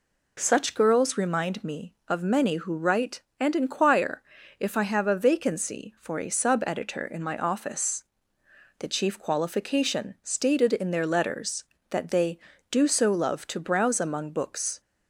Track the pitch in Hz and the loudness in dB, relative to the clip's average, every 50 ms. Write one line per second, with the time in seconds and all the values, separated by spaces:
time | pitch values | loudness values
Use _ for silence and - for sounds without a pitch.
0 | _ _ _ _ _ _ _ - - - 240 - - - - - 220 220 226 240 | _ _ _ _ _ _ _ -6 2 2 2 2 2 -2 0 2 4 4 6 4
1 | 262 254 - 220 190 180 170 165 165 185 190 202 - 165 151 - - 175 _ _ | 2 2 0 -2 -2 0 0 -2 -2 -4 -6 -6 -6 -8 -8 -8 -10 -14 _ _
2 | _ - 175 175 175 185 233 285 285 196 156 165 - 185 165 156 160 180 185 220 | _ -4 -4 -2 0 0 2 2 2 2 0 -2 -2 -4 -6 0 2 2 2 2
3 | 254 - - - _ _ _ _ 262 302 302 339 262 262 - - 302 294 269 190 | 0 -2 -6 -16 _ _ _ _ -2 0 2 0 -2 -2 2 4 6 6 6 4
4 | - - - - _ _ - - - - - _ - 202 - 220 208 196 220 208 | 2 0 -4 -10 _ _ -20 -20 -20 -20 -8 _ -6 -2 0 0 0 2 0 2
5 | 196 202 202 185 202 254 320 320 - 226 165 - - - - - - 214 _ _ | 2 2 0 4 4 4 4 4 0 -2 -2 -2 -4 -6 -6 -10 -12 -16 _ _
6 | - - - - - - - - - 240 262 233 - - 170 - - - - - | -8 -6 -6 -4 -4 -2 -2 0 2 2 2 2 2 -2 -4 -4 -6 -8 -8 -8
7 | - - - 165 160 160 160 - - 170 185 208 - - - - - - - - | -8 -6 -6 -6 -6 -6 -4 -2 -2 -2 -2 -2 -6 -8 -6 -4 -2 -2 -4 -6
8 | _ _ _ _ _ _ _ _ _ _ - - - _ _ _ - - - - | _ _ _ _ _ _ _ _ _ _ -20 -20 -20 _ _ _ -6 -4 -2 0
9 | 196 196 196 - - - 156 151 165 165 - 208 202 - - 277 269 - - - | 0 0 -2 -2 -2 0 0 0 0 0 -2 -4 -2 0 0 0 0 0 -2 -2
10 | - - - _ _ - - - - 262 294 277 240 226 - - 190 180 175 165 | -4 -6 -14 _ _ -6 -4 0 2 2 4 4 4 2 2 0 0 -2 0 0
11 | 165 160 165 175 170 - - - - - - - - _ _ _ _ _ - 180 | 0 2 2 2 0 0 -4 -6 -6 -8 -8 -8 -10 _ _ _ _ _ -4 -4
12 | 170 170 - 180 175 170 170 _ - - - _ _ _ - 247 285 285 - - | -2 0 0 2 2 0 -2 _ -18 -20 -20 _ _ _ 2 2 4 4 4 2
13 | 247 214 196 175 160 - - - - - - 185 165 - 180 185 220 247 240 - | 2 2 2 2 0 -2 -2 -4 -6 -8 -8 -8 -2 0 2 2 2 2 2 0
14 | - 160 151 151 151 151 156 160 143 - - - - - - - _ _ _ _ | 0 -2 -2 -4 -6 -4 -4 -4 -4 -4 -6 -6 -6 -6 -6 -8 _ _ _ _
15 | _ | _